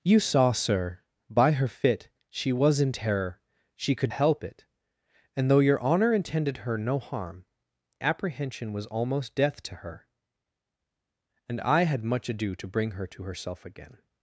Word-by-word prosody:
You 210 +5 +7
saw, 130 -10 +4
sir, 95 -6 -1 0.3
by 155 - +6
her 135 -3 +1
fit, 110 - 0 0.2
she 130 - -3
was 145 +3 +4
in 140 -2 +3
terror; 100 -6 -3 0.4
she - - 0
could - - -2
help - - +2
it; - - -12 0.7
and 135 0 +1
though 140 - +8
your 140 0 +5
honour 220 +8 +3
intended 155 -8 -1
her 115 -2 -4
no 130 +6 -1
harm, 90 -7 -9 0.6
apprehension 145 - -3
was 105 0 -6
almost 120 +4 -3
death 145 +1 +1
to - - -9
her: - - -14 1.4
and 120 -1 -5
I 175 - +4
had 135 -9 -1
much 120 +1 -2
ado 105 -5 -3
to 95 - -11
bring 110 +3 -2
her 95 -1 -7
to 95 - -14
herself 90 -1 -9
again. - - -17
125 Hz, 165 wpm, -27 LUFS, 105-140 Hz, 1.4 s, though